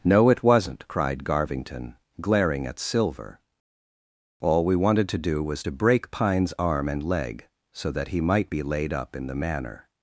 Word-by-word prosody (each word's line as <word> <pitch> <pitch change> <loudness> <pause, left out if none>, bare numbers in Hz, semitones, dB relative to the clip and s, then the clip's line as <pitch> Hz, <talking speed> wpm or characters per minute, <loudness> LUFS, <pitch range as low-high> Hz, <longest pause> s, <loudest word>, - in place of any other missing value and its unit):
"No, 105 +7 +7
it 125 - +5
wasn't," 120 -5 +4
cried 70 0 -2
Garvington, 65 -5 -4 0.2
glaring 95 -10 +1
at 65 - -9
Silver. - - -2 1.0
"All 85 +1 +2
we 95 +1 +3
wanted 105 +3 +3
to - - -2
do 75 -4 -2
was 75 -1 -5
to - - -4
break 115 - +2
Pine's 95 -4 0
arm 80 -5 0
and 70 0 -3
leg 90 +2 -4 0.3
so - - -5
that - - -5
he 85 - -2
might 95 +3 +1
be 75 -2 -3
laid 75 +1 -3
up 70 -3 -6
in 65 - -8
The 65 - -7
Manor." 70 -3 -6
80 Hz, 180 wpm, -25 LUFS, 70-95 Hz, 1.0 s, No